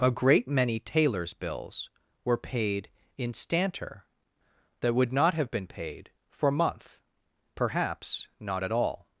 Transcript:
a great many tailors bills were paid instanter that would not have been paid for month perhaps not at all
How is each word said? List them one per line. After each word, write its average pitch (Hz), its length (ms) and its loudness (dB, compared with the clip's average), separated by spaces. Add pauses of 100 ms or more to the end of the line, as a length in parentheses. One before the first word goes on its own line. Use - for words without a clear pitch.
a 127 60 6
great 131 380 4
many 127 320 2
tailors 107 560 0
bills - 560 -8 (340)
were 120 100 2
paid 104 540 -4 (300)
instanter 165 800 -2 (800)
that 120 160 0
would 123 180 2
not 160 220 2
have 147 160 -2
been 98 160 -4
paid 78 420 -8 (220)
for - 180 2
month 147 480 -2 (560)
perhaps 120 720 -2 (120)
not 95 240 -2
at 92 80 -2
all 110 360 -2 (120)